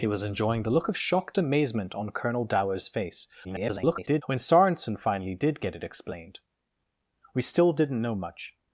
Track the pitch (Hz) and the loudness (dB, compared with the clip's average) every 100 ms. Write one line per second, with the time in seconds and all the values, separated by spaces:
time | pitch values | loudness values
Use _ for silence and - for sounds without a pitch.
0 | 110 104 101 101 110 113 110 120 - 190 | 0 0 -2 -2 0 0 2 0 0 -4
1 | - 185 - - 151 143 139 113 92 104 | 0 0 0 -2 2 2 2 -2 -4 -6
2 | 104 - 120 123 113 101 98 95 - 117 | -6 -4 -2 -2 0 0 2 -2 -2 -4
3 | 90 - - - 92 92 110 101 143 - | -4 -6 -8 -12 -10 -4 -4 0 0 0
4 | - 147 - 131 - 165 190 170 - 104 | -2 -2 0 -2 4 6 6 2 -4 -2
5 | 110 98 95 92 147 147 101 85 85 - | 0 0 -4 0 0 0 -6 -6 -10 -10
6 | - 85 85 - _ _ _ _ _ _ | -10 -12 -14 -20 _ _ _ _ _ _
7 | _ _ _ 127 - - 175 156 147 123 | _ _ _ -2 2 4 4 4 2 2
8 | 117 104 87 - - _ _ | 0 -2 -6 -10 -18 _ _